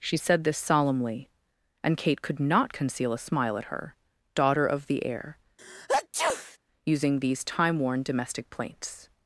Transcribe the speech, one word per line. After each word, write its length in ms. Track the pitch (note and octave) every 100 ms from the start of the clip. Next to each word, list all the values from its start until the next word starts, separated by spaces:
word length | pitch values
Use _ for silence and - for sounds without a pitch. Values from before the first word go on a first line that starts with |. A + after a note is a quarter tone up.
She 140 | - D#3+
said 280 | - F3
this 120 | D#3 D3+
solemnly, 720 | - D3+ C#3+ C3 A#2+ A2+ - _ _ _ _ _
and 120 | -
Kate 280 | D#3+ - C#3+
could 160 | - C#3+
not 340 | C#3+ F3+ C4+
conceal 400 | - C3+ - B2
a 80 | A2+
smile 380 | - D#3 A#2 G#2
at 80 |
her 320 | - - - _ _ _ _
"daughter 320 | - C3+ C#3
of 220 | D3 C#3+ C#3+
the 180 | C#3
air" 340 | - A#2 - - _ _ - - - C5+ - - D#5+ C5 - - _ _ -
using 340 | D3+ C#3+ C#3
these 240 | C3 C3
time 360 | - - E3 E3
worn 220 | C3 B2+
domestic 480 | C3+ B2+ A#2+ - -
plaints. 600 | - A#2+ - - - - _